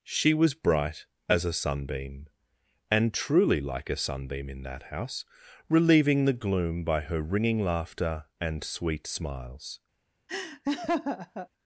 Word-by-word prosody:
She 155 - +3
was 160 -1 +4
bright 75 - 0 0.2
as 85 - +4
a 85 -1 -1
sunbeam, 70 -1 -4 0.6
and 110 +1 +4
truly - - +4
like 70 -2 -6
a - - 0
sunbeam 70 0 -4
in 65 0 -11
that 65 +1 -10
house, - - -6 0.4
relieving 155 -4 +6
the 135 - +5
gloom 90 -7 -1
by 80 -2 +1
her 80 +1 -3
ringing 105 +7 +1
laughter 85 -2 -2
and 80 -3 -3
sweet 80 -3 -4
smiles. 65 -2 -7
80 Hz, 125 wpm, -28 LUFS, 70-110 Hz, 0.6 s, relieving